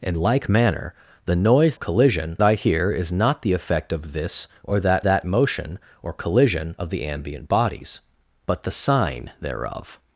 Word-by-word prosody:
In 90 -2 -3
like 115 +12 +1
manner 115 +3 +2 0.3
the 90 - +1
noise 125 - +4
collision 85 - +1
I 105 +1 +6
hear 90 -1 +1
is 90 -3 -3
not 110 +11 +1
the 100 - 0
effect 90 -1 -2
of 80 -2 -6
this 75 0 -3 0.2
or 100 0 -1
that 95 0 +2
that 95 0 +2
motion 90 +2 0 0.2
or - - -7
collision 90 - +1
of 85 - -7
the - - -4
ambient 75 0 -8
bodies, - - -1 0.5
but - - -3
the - - -4
sign 95 - +1
thereof. - - -8
95 Hz, 165 wpm, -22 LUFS, 80-115 Hz, 0.5 s, I